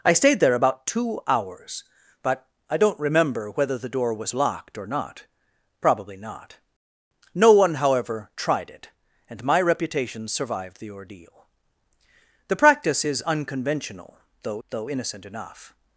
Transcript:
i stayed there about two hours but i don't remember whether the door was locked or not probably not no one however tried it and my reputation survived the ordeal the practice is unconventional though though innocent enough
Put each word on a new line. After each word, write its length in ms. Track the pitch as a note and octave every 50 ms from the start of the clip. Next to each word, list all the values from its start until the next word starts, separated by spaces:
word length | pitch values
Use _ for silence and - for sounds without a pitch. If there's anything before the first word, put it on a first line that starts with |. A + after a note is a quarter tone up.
| _
i 100 | E3 E3+
stayed 260 | - - C#4 D4 F#3+
there 160 | D#3+ C3+ B2
about 320 | A#2+ C3+ C3 - - _
two 340 | - - A#3 A#3+ A#3 G#3+ - _
hours 560 | - C3+ A#2 G2+ F#2 F2+ - - - - - - _ _ _ _ _ _ _ -
but 220 | C3 C3+ - _ _ _ _ _ _
i 80 | D3+
don't 220 | D#3+ G#3+ G#3+ F3+ -
remember 520 | D3 C#3+ D3+ D#3+ E3 D3 A#2+ A#2 G#2+ G#2
whether 260 | G2 - C#3+ C#3 C3+
the 120 | A#2+ C3 B2
door 240 | B2 C3 B2 A#2 A2
was 200 | G#2+ A2 G#2+ A#2+
locked 440 | B2+ C#3+ B2 F#2+ E2 - - -
or 100 | G#2+ G2
not 380 | G2+ C3 D3 G#2 - - - - _ _ _ _ _ _ _ _ _ _ _
probably 380 | - D#3+ B2 G#2 G2 G2 G2
not 400 | F#2+ G#2 A2 F#2+ - - _ - _ _ _ _ _ _ _ _ _ _ _ _ _ _ _ _
no 160 | F3 G#3+ A#3
one 240 | G#3+ G3+ G3 F3 D#3
however 560 | C3 C#3+ C#3 C3+ B2+ A2+ - A2+ A2 G#2 _ _
tried 360 | - - - C#3+ G2+ F2+ -
it 180 | - - - - _ _ _ _ _ _ _ _
and 140 | A#2 G2+ A2
my 180 | C3+ D#3 F3+
reputation 680 | F#3 E3+ E3 - E3+ - - D3+ B2+ A2+ - A2+ A2
survived 520 | G#2 - - C#3+ A2+ A2 F#2+ F#2 F#2 F#2 -
the 100 | A2+ G#2
ordeal 560 | G2+ G2 G2 F2+ G2+ F2+ E2 - _ - _ _ _ _ _ _ _ _ _ _ _ _ _ _ _ _ _ _ _ _ _
the 80 | - G3
practice 500 | F#3 D4+ D4+ C#4+ C#4+ - E3+ C3+ - -
is 160 | D3+ C#3+ -
unconventional 960 | - E3 D#3 D3+ C#3+ - C#3+ C3 A#2+ C#3 D#3 C#3+ - - G#2+ F2+ - - _ _ _ _ _ _
though 220 | - A#2 G#2+ G#2+ - _
though 220 | - A2+ G#2+ C3
innocent 360 | C#3+ C3 A2+ - - G2+ G2
enough 480 | G2+ G2+ A2+ G2 - - - - - _ _ _ _ _